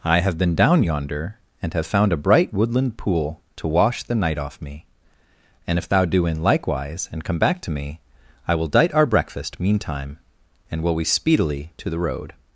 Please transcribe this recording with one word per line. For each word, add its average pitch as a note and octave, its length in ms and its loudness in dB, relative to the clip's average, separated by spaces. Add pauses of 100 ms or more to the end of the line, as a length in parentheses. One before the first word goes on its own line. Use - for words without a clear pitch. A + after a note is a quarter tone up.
I E2 180 2
have F2+ 180 0
been F2 160 2
down C#3+ 260 4
yonder, D2+ 560 -4 (240)
and E2 140 -4
have E2 100 0
found G2+ 260 2
a E2 60 0
bright G2+ 340 4
woodland A#2 460 0
pool, D#2+ 420 -2 (180)
to - 100 -6
wash F2+ 340 2
the - 140 -4
night D#2+ 240 0
off C#2 220 -8
me, D2 260 -12 (800)
and F2 100 0
if E2+ 100 -2
thou F#2+ 180 2
do F2 200 2
in D#2+ 160 -2
likewise D#2+ 720 -2
and E2 120 -8
come F2 140 -2
back D#3 240 0
to - 100 -6
me, D2 300 -6 (460)
I E2+ 80 2
will E2 120 0
dight C3 280 4
our D#3 100 6
breakfast E2 540 -2
meantime, D2 580 -2 (540)
and D#2+ 100 -2
will E2 140 0
we E2 80 -2
speedily D#2+ 760 0
to - 140 -6
the E2 80 -4
road." D2 340 -4 (220)